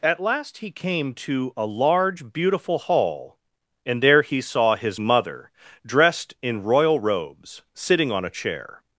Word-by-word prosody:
At 170 - +2
last 245 +9 -3
he 215 -3 -11
came 160 -6 -4
to 130 +1 -5
a 110 - -2
large 150 - 0
beautiful 175 0 -1
hall, - - -2 0.5
and 120 0 -3
there 145 +2 +8
he 140 -3 -4
saw 115 -3 +2
his 110 -2 -6
mother, 115 +2 -1 0.3
dressed 165 +5 +3
in 115 -5 -4
royal 150 +8 +3
robes, 105 -3 -5
sitting 165 -8 +1
on 95 -3 -3
a - - -5
chair. - - -8
140 Hz, 155 wpm, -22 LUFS, 115-170 Hz, 0.5 s, there